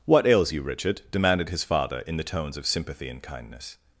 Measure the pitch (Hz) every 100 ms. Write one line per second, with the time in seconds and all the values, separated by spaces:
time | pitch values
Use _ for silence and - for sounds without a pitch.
0 | - 156 117 113 82 78 67 65 92 101
1 | - 98 95 92 85 90 - 80 64 64
2 | 78 80 78 87 76 71 - 87 78 76
3 | 65 62 - 65 55 55 - - _ _